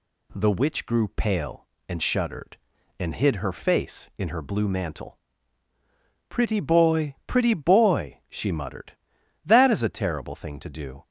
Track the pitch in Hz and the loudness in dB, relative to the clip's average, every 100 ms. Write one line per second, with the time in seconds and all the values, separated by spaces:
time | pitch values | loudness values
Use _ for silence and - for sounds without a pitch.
0 | _ _ _ 98 104 95 127 - - 117 | _ _ _ 0 0 2 -2 -2 -2 0
1 | 107 - 107 92 71 55 _ _ - 85 | 0 0 0 0 -2 -10 _ _ -8 -4
2 | - 101 82 67 - - _ _ _ _ | -2 -2 -2 -6 -14 -20 _ _ _ _
3 | 87 76 143 101 98 - - 175 69 - | -6 2 0 2 -4 -2 0 0 -2 -10
4 | - - 90 85 71 101 104 92 85 - | -12 -6 -6 -4 -4 -2 0 0 -4 -6
5 | - _ _ _ _ _ _ _ _ _ | -14 _ _ _ _ _ _ _ _ _
6 | _ _ _ - 240 220 143 170 165 160 | _ _ _ -2 0 0 4 4 4 2
7 | 151 - - 247 233 185 151 202 220 131 | -2 -8 -2 2 2 0 4 6 6 2
8 | 71 - _ - 104 82 67 - - _ | -2 -12 _ -4 -2 -2 -4 -10 -16 _
9 | _ _ _ _ 151 233 262 175 113 - | _ _ _ _ 4 6 6 4 0 0
10 | 95 76 69 71 76 71 82 71 69 67 | -2 -2 -6 -8 -8 -8 -10 -8 -10 -10
11 | _ | _